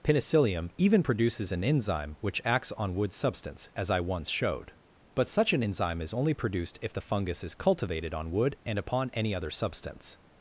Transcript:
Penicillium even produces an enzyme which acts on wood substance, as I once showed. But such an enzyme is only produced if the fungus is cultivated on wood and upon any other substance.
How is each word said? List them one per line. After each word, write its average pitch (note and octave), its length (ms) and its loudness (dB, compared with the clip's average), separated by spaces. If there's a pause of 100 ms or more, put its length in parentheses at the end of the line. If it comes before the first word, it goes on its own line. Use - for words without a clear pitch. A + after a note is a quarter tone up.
Penicillium A#2 720 4
even G3 260 6
produces A2+ 500 2
an F2 120 0
enzyme G2 580 0
which G#2 240 -2
acts A#2+ 280 0
on F#2+ 220 -2
wood G2+ 160 0
substance, - 640 -2
as G2 140 -2
I F#2 100 4
once F2 300 -2
showed. - 440 -2 (400)
But B2+ 140 2
such A3 240 2
an C#3+ 100 2
enzyme F#2 440 0
is D#2+ 100 -4
only C#3+ 220 0
produced F#2 480 -2
if A2+ 100 -6
the - 80 -4
fungus G2 420 -2
is E2+ 120 -6
cultivated E2 580 0
on D#2+ 180 -6
wood A#2 260 0 (100)
and G#2 120 -2
upon B2+ 360 -2
any A2 180 0
other F2 160 -4
substance. - 720 -6 (220)